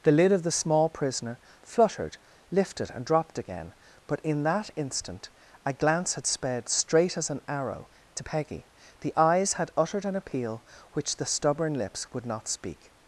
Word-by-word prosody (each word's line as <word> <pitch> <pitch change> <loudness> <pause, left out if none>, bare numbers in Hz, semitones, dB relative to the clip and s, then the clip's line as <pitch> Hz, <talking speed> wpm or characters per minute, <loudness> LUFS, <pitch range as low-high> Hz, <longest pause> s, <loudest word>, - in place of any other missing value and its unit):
The 155 - +7
lid 170 +6 +7
of 195 -4 +4
the 170 - 0
small 155 0 +4
prisoner 125 -5 -4 0.2
fluttered, 220 - +2 0.3
lifted, 190 0 0
and 125 +1 -10
dropped 160 +1 +2
again, 90 -8 -9 0.3
but 145 - -2
in 150 -2 -1
that 205 +7 0
instant 130 -11 -5 0.4
a 140 - 0
glance 155 +6 +2
had 145 -3 -9
sped 125 -4 0
straight 165 +2 +4
as 160 -2 0
an 145 -3 -5
arrow 140 -3 -5 0.3
to - - -5
Peggy. 155 -2 -6 0.3
The - - -4
eyes 170 +5 +6
had 170 -3 -3
uttered 195 +6 +1
an 195 -1 -2
appeal 120 -11 -5 0.3
which 150 -1 -1
the 150 - -4
stubborn 150 +3 +1
lips 125 - -5
would 125 -1 -7
not 110 -2 -6
speak. - - -6
155 Hz, 175 wpm, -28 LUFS, 130-165 Hz, 0.4 s, The